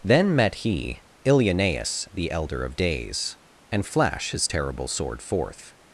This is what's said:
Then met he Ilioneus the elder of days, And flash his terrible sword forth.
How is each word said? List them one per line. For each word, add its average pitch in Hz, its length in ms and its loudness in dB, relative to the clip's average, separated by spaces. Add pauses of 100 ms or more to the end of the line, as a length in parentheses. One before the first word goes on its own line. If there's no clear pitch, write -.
Then 160 320 4
met 113 200 2
he 65 460 -4 (240)
Ilioneus 98 880 2
the 85 180 -2
elder 69 320 -2
of 64 120 -6
days, 65 640 -2 (340)
And 107 140 0
flash - 460 0
his 80 160 -2
terrible 67 420 -2
sword 62 340 -6
forth. - 540 -4 (180)